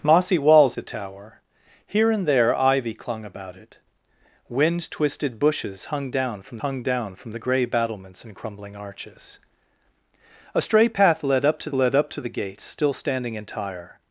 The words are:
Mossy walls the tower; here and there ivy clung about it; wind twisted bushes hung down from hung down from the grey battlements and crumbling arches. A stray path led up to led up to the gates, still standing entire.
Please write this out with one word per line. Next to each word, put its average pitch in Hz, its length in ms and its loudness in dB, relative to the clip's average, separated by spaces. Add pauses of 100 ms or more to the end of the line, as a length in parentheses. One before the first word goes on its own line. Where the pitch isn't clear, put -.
Mossy 170 360 4
walls 147 360 8
the - 120 -6
tower; 101 580 -10 (460)
here 220 240 2
and 202 160 0
there 127 280 4
ivy 131 380 2
clung 110 320 -8
about 95 320 -12
it; 107 220 -20 (680)
wind 160 440 0
twisted 139 480 -2
bushes 117 460 0
hung 139 260 -6
down 120 320 -4
from 117 160 -14
hung 135 260 -6
down 117 340 -4
from 107 160 -12
the 113 80 -8
grey 127 260 0
battlements 110 580 -4
and 110 120 -14
crumbling 101 400 -12
arches. - 640 -12 (1120)
A 170 80 2
stray 220 260 4
path 190 360 2
led 135 200 2
up 151 160 2
to 139 140 -6
led 127 200 2
up 147 160 2
to 135 120 -8
the 120 100 -6
gates, 101 320 -6
still 143 300 -2
standing 127 400 -4
entire. 98 640 -8 (120)